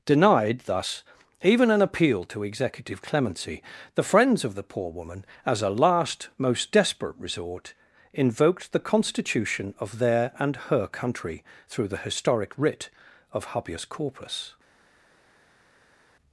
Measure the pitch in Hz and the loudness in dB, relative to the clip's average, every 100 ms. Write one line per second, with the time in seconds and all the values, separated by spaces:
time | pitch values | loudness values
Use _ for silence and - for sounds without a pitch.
0 | - 143 196 147 107 123 - 92 - - | 4 6 6 6 2 -2 -2 -4 -4 -10
1 | _ - _ _ 180 233 240 208 190 - | _ -20 _ _ 4 6 6 4 2 4
2 | 160 104 87 104 104 104 123 - - 98 | 2 2 -2 -6 -8 -2 -4 -4 -12 -12
3 | - 151 117 85 - - - - - - | -2 0 0 -2 -10 -10 -14 -20 -4 -2
4 | 156 190 269 226 120 95 - 110 90 85 | 4 6 6 2 0 -6 -8 -6 -6 -8
5 | 82 92 - - - 110 101 104 165 175 | -10 -12 -16 -8 -2 0 0 4 4 4
6 | 160 - - - 131 120 - 214 180 - | 0 -6 -14 -2 0 0 4 4 2 -2
7 | 90 - 90 - 87 90 - - _ _ | -8 -8 -10 -8 -8 -10 -14 -20 _ _
8 | _ - 131 110 156 180 - 175 - 214 | _ 0 0 4 2 2 -4 -4 0 0
9 | 208 - - 127 104 - 98 - 107 110 | 0 -4 -2 -2 -2 -6 -8 -8 -10 -2
10 | 120 117 123 - 143 139 - 139 95 - | 2 2 0 -2 -4 -4 -2 -2 -2 -6
11 | 123 120 87 78 _ - _ - 101 95 | -6 -6 -8 -10 _ -20 _ -6 -4 -4
12 | 107 - - 120 98 - 147 - - _ | -6 -4 0 0 -2 -2 -2 -2 -16 _
13 | - _ _ 110 - 120 - 82 - - | -20 _ _ -8 -6 -8 -6 -10 -12 -8
14 | 147 - - - - _ _ _ _ _ | -8 -8 -14 -12 -14 _ _ _ _ _
15 | _ _ _ _ _ _ _ _ _ _ | _ _ _ _ _ _ _ _ _ _
16 | _ _ _ | _ _ _